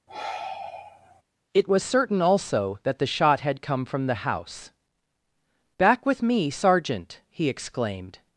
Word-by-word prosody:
It 395 +1 +3
was 195 -1 +3
certain 250 -6 +1
also 170 - +1
that 135 - -2
the 140 - 0
shot 145 0 +4
had 140 -1 -3
come 130 -3 -3
from 135 +1 -4
the 125 -5 -3
house. - - -6 1.1
"Back 230 +7 +5
with 275 -2 0
me, 230 -10 +1
sergeant!" 145 - 0
he - - -3
exclaimed. 95 -6 -6
145 Hz, 130 wpm, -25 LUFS, 130-200 Hz, 1.1 s, Back